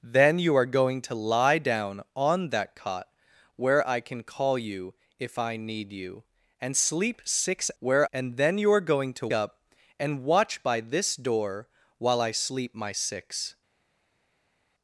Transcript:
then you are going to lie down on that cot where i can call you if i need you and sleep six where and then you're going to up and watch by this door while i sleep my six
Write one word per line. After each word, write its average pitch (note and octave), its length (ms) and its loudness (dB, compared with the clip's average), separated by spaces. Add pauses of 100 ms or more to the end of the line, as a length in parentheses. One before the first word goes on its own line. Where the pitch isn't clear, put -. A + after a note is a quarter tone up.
then C#3 360 6
you E3+ 160 4
are B2+ 100 6
going C3 380 2
to - 120 -6
lie A#2 440 2
down G#2+ 440 -2 (120)
on D#3+ 340 0
that G#2+ 260 -4
cot F#2+ 320 -8 (480)
where C3+ 320 2
i B2+ 120 2
can A#2+ 240 -8
call C3+ 340 0
you G2 380 -6 (240)
if B2 180 -6
i A#2 200 -2
need A2 360 -8
you F#2+ 300 -10 (360)
and C3 160 -6
sleep G#3 500 0
six - 540 -2
where C3 340 2
and B2+ 240 -6
then E3 220 2
you're G#3 220 4
going C#3 320 0
to A#2+ 180 -6
up G#2+ 300 -2 (360)
and C#3+ 260 -4
watch F3 380 2
by A#2 200 0
this C#3 340 -4
door A2 520 -4 (300)
while A#2+ 220 0
i A2+ 120 0
sleep C3 440 -6
my G#2+ 160 -6
six - 640 -8 (1300)